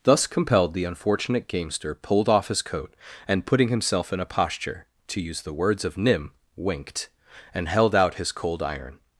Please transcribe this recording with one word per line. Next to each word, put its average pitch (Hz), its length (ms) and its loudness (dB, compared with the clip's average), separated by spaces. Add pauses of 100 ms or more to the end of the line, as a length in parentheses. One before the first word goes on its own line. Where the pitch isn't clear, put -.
Thus - 220 6
compelled, 98 480 2
the 90 120 -2
unfortunate 104 600 -2
gamester 80 460 -6
pulled 101 340 2
off 107 200 4
his - 140 -4
coat, - 340 -8 (320)
and, 95 180 0
putting 131 220 4
himself 107 440 0
in 92 80 -4
a 92 60 -4
posture, - 640 -4 (220)
to - 120 -4
use 82 220 -8
the - 100 -8
words 95 320 0
of 90 140 -4
Nym, 95 340 0 (240)
"winked, 82 540 -6 (420)
and 87 160 -4
held 107 260 4
out 92 200 4
his - 180 -6
cold 85 300 -6
iron." 71 380 -8 (180)